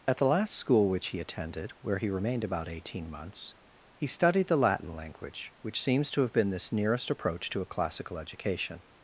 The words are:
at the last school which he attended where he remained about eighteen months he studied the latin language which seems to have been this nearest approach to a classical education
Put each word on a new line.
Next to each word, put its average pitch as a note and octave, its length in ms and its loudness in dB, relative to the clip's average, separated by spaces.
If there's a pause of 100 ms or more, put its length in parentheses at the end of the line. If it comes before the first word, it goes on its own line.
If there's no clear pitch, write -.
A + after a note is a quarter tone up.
at B2+ 100 2
the C#3 80 4
last F3+ 300 4
school G#2+ 340 6
which F#2 200 0
he F2+ 120 -4
attended E2 520 -6 (100)
where G2+ 160 0
he G#2 100 0
remained G#2+ 360 0
about E2+ 260 -4
eighteen E2 400 -8
months D#2 440 -4 (400)
he - 120 -4
studied F3 420 2
the E3+ 80 4
latin G2 380 2
language D#2 680 -12
which - 200 -4
seems C3+ 320 2
to C#3+ 100 2
have B2 100 0
been G#2+ 160 2
this F#2 240 -2
nearest A2 380 0
approach E2+ 400 -2
to G2 100 -2
a F2+ 60 -4
classical - 520 -4
education E2+ 640 -6 (220)